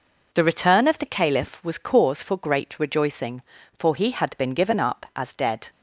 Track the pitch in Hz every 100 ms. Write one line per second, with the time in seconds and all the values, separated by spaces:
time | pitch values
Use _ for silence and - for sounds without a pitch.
0 | _ _ _ - 165 - 180 190 277 311
1 | 277 - 160 131 - - 170 - - 254
2 | 143 147 - 190 151 139 - - 147 156
3 | 147 - 117 127 _ - - _ 160 156
4 | 226 247 151 - 131 131 190 - 123 -
5 | - - 127 - 127 110 - _